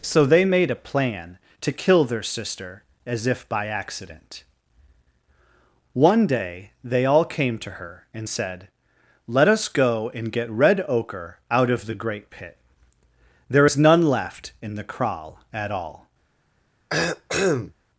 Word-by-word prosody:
So 155 -3 +3
they 165 +6 +6
made 180 -2 +3
a - - -2
plan 100 -11 -4 0.2
to 150 - -2
kill 175 +2 +4
their 120 -4 -5
sister 95 -3 -7 0.2
as 120 -1 -5
if 125 -3 -2
by 105 0 -3
accident. 105 0 -9 1.5
One 180 - +5
day 100 - -4
they 125 +1 0
all 150 +4 +5
came 130 -9 -3
to 100 - -11
her 90 -1 -15
and 110 -1 -9
said," 95 -3 -6 0.6
Let 135 - +4
us 215 0 +3
go 120 -7 0
and 115 -1 -7
get 115 +1 -4
red 165 - +3
ochre 95 -7 -5
out 120 +1 +3
of 120 -4 -2
the 115 - -6
great 105 -1 -8
pit; - - -17 0.9
there 140 +2 +7
is 145 -1 +5
none 160 +2 +6
left 125 -4 -3
in 105 -2 -10
the 105 - -8
kraal - - -7
at - - -6
all." - - -9
120 Hz, 145 wpm, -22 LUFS, 105-145 Hz, 1.5 s, there